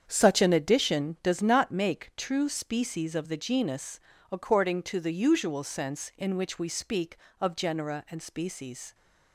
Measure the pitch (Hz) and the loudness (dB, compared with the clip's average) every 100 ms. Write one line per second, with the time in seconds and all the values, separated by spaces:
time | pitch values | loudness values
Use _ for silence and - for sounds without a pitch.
0 | _ - 202 - 185 165 151 262 - 156 | _ 6 6 8 6 4 4 2 4 0
1 | 147 165 185 175 214 254 - 180 202 151 | -2 -2 -2 0 4 4 2 0 -2 -2
2 | - - - 269 294 - - 226 240 170 | -8 -12 -4 -2 -2 -4 -4 -4 -2 -4
3 | 160 160 156 160 - 262 196 135 - - | -4 -4 -4 -8 -2 0 0 -4 -8 -16
4 | _ _ _ 185 - 214 185 180 - 190 | _ _ _ -10 2 4 4 0 -2 -4
5 | 165 170 262 320 185 143 143 - 139 147 | -2 0 4 4 2 -4 -6 -4 -4 -6
6 | - _ 196 185 185 - 170 - - 196 | -10 _ -2 -2 -4 -4 -6 -6 -4 -4
7 | 165 - - _ 190 165 175 160 151 147 | -4 -10 -20 _ -4 -2 -2 -2 -4 -8
8 | - 160 - - 180 - 131 123 - _ | -8 -14 -10 -8 -8 -8 -12 -14 -16 _
9 | _ _ _ | _ _ _